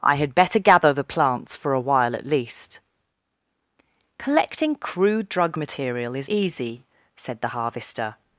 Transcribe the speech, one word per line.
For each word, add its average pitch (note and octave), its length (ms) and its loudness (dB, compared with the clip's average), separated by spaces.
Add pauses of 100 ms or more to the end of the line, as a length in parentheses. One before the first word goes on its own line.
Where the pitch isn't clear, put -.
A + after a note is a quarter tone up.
"I C#3+ 120 4
had C#3+ 200 -2
better F3+ 240 4
gather F3 340 6
the C#3 100 -2
plants C3+ 520 -2
for C#3+ 180 -4
a C3 60 0
while B2 360 2
at - 100 -10
least." - 540 -4 (1400)
"Collecting D4+ 580 0
crude G#3 540 0
drug E3 300 0
material B2 580 -4
is C3+ 160 -6
easy," C3+ 600 -2 (300)
said A#2 240 -10
the A#2+ 80 -2
Harvester. A#2 680 -6 (220)